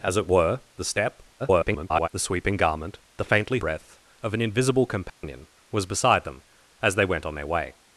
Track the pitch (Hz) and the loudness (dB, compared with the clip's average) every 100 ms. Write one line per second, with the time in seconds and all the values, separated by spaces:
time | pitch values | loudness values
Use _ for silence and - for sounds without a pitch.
0 | 98 95 92 90 82 127 _ - 92 - | 0 -2 4 4 4 -2 _ -10 -6 -2
1 | 110 - - _ 135 90 - 104 87 - | -4 -6 -20 _ 2 4 4 -2 0 0
2 | 82 98 - 92 95 98 85 78 80 - | 0 -2 -2 -2 0 2 0 0 -8 -12
3 | _ - 101 107 107 127 80 78 - - | _ -10 0 2 2 -2 -2 -6 -10 -20
4 | _ _ 110 110 117 107 131 131 123 104 | _ _ -4 -2 0 0 2 2 2 -2
5 | 87 _ 80 64 - _ _ 107 92 104 | -8 _ -14 -14 -20 _ _ -4 -4 0
6 | 127 98 - 65 _ _ _ _ 110 98 | 4 2 0 -14 _ _ _ _ 0 2
7 | 98 85 82 76 73 82 67 - _ | 0 0 -4 -8 -4 -4 -4 -12 _